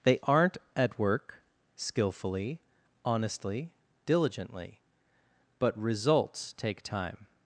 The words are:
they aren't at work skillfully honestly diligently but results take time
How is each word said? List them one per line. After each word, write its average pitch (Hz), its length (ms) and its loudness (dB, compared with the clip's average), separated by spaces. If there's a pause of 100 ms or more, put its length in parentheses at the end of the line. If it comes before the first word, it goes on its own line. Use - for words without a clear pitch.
they 127 200 6
aren't 160 340 4 (180)
at 127 220 0
work 104 460 -2 (320)
skillfully 98 840 -4 (460)
honestly 113 680 -4 (340)
diligently 110 760 -2 (800)
but 117 180 2
results 113 800 0
take 110 240 -6
time 95 460 -8 (180)